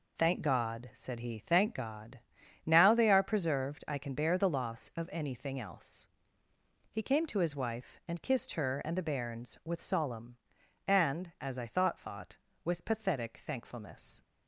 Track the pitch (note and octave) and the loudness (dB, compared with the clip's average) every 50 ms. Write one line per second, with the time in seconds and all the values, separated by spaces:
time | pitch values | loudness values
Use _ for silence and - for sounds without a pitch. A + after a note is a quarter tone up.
0 | _ _ _ - E3 E3 F3+ - D3+ D#3 C3+ B2 A#2 A2+ A2+ A#2 A#2+ A#2+ - - | _ _ _ 0 2 2 2 2 2 2 2 2 2 0 -4 -6 -8 -12 -10 -8
1 | - - B2 A#2 A#2 A#2+ A2+ A2 _ - E3+ F3+ G#3 - - - A#2+ A2+ A2 G#2+ | -6 -6 -4 -4 -4 -6 -6 -6 _ 4 4 4 4 2 -2 -6 -6 -6 -8 -10
2 | A2 A2+ A#2 A#2+ _ _ _ _ - - - _ _ D#3+ D#3+ E3 F3+ G3+ A3+ A3+ | -12 -14 -16 -18 _ _ _ _ -20 -20 -20 _ _ 4 6 8 8 8 8 6
3 | A#3 A3 G3+ F#3+ F#3+ - A3 G3+ E3 E3 D3 C3+ C3 C#3 D3 - - - D3 C#3+ | 6 6 6 6 4 2 0 0 2 2 2 2 0 -2 -4 -8 -8 -6 -6 -6
4 | - C#3 C3 C#3 D3+ D#3+ F3+ F3+ G3 F#3 D3+ C3+ B2+ A2+ A2+ - - - _ E3 | -4 -4 -2 0 2 2 2 2 2 2 2 0 -2 -2 -4 -4 -6 -4 _ -6
5 | E3 D#3+ - E3+ D3+ C#3+ B2+ - - C#3 C3+ C3+ A2 F#2 E2 - - - - - | -6 -4 -4 -4 -2 -2 -4 -4 -6 -6 -4 -4 -6 -8 -10 -12 -10 -10 -10 -10
6 | - _ _ _ _ _ _ _ _ _ _ _ _ _ _ _ _ _ _ A3 | -10 _ _ _ _ _ _ _ _ _ _ _ _ _ _ _ _ _ _ -6
7 | G#3+ - C4+ D#4 E4 - - G3+ F3 D3+ C#3+ C#3+ B2+ A#2+ A#2 B2 - - - - | 0 2 2 2 2 0 0 0 0 2 0 0 -2 -2 -2 -6 -8 -12 -20 -14
8 | _ - E3+ F3 - - C4 B3+ - - - E3+ C#3+ C3 C3 C#3+ - - E3+ F#3 | _ -6 -6 -6 2 2 2 2 2 -2 -2 -2 0 0 -2 -2 -2 -2 -2 -2
9 | E3 D#3 D3 B2+ A#2+ A#2 A#2 A2+ A#2+ - - - _ D#3+ E3+ E3 - - G3 E3+ | -2 -2 -2 -2 -2 -4 -6 -8 -6 -8 -8 -8 _ -6 -4 -2 0 0 0 0
10 | D#3 C3 A#2+ A2 A#2 A#2+ B2 _ _ _ _ _ _ _ _ _ _ - G3 F#3+ | 0 -2 -4 -8 -10 -14 -18 _ _ _ _ _ _ _ _ _ _ 2 4 4
11 | E3+ C#3 C#3 E3 F#3 E3+ _ _ C#3 C#3 B2 B2+ A#2+ A2+ - F3+ F#3 F#3 - - | 4 2 0 -2 -6 -8 _ _ -6 -4 -4 -4 -6 -2 0 2 2 2 0 -4
12 | - G#2+ G2+ G2+ G2 _ - _ _ _ _ _ _ E3+ F3 E3+ _ - G#3+ - | -10 -8 -8 -8 -10 _ -16 _ _ _ _ _ _ -2 -2 -2 _ -2 -2 0
13 | - G3 D3+ B2 A#2 A2+ - - - - C#3+ A#2+ - - - A#2 G#2 F2+ D#2+ - | 2 0 0 0 -2 -6 -8 -12 -8 -6 -6 -6 -8 -10 -10 -10 -10 -10 -12 -12
14 | - - - - _ _ _ _ _ | -10 -10 -10 -10 _ _ _ _ _